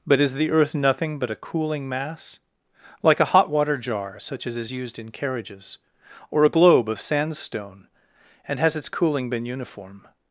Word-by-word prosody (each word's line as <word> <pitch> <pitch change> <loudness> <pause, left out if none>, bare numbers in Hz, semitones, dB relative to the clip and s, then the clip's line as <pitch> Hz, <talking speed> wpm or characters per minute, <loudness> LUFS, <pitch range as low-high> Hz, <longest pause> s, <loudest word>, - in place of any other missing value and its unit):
But 140 -1 +5
is 145 -2 +3
the 155 +3 -1
earth 155 -1 +3
nothing 145 +1 0
but 125 - -3
a 110 - -4
cooling 155 +1 -4
mass, 135 +5 -6 0.6
"like - - +6
a - - +6
hot - - +5
water 150 -1 +1
jar 105 -6 -6
such 135 -3 -6
as 120 -1 -5
is 115 +1 -5
used 125 -2 -7
in 115 0 -11
carriages," 110 -8 -7 0.5
or 150 0 +4
"a 150 - +8
globe 165 -9 +6
of 110 -2 -4
sandstone," 145 -11 -3 0.6
and - - -4
has 160 -1 +3
its 150 - -5
cooling 145 -7 -1
been 120 -1 -3
uniform? 100 -6 -10
135 Hz, 180 wpm, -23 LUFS, 115-150 Hz, 0.6 s, a